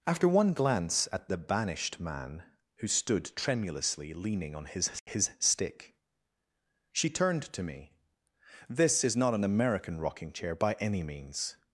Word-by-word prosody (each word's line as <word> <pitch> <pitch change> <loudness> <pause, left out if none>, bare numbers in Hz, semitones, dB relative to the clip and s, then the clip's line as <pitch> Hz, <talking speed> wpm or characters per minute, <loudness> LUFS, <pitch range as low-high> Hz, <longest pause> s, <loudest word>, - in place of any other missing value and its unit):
After 170 +2 +4
one 195 +1 +6
glance 125 - +2
at - - -6
the 95 - -1
'banished 95 +1 -2
man,' 75 0 -8 0.3
who - - -6
stood - - +1
tremulously 90 - -1
leaning 90 -4 -4
on 75 0 -10
his - - 0
his - - +1
stick, - - +2 1.0
she 160 - +1
turned 180 -1 +1
to 95 - -8
me. 75 -3 -10 0.7
"This 155 +3 +4
is 125 -4 +3
not 125 -1 +3
an 100 -2 +1
American 100 -5 +1
rocking 75 -3 -6
chair, 85 -1 -5
by 105 +4 +2
any 105 -3 -1
means! 70 -2 -6
100 Hz, 150 wpm, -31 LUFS, 80-130 Hz, 1.0 s, one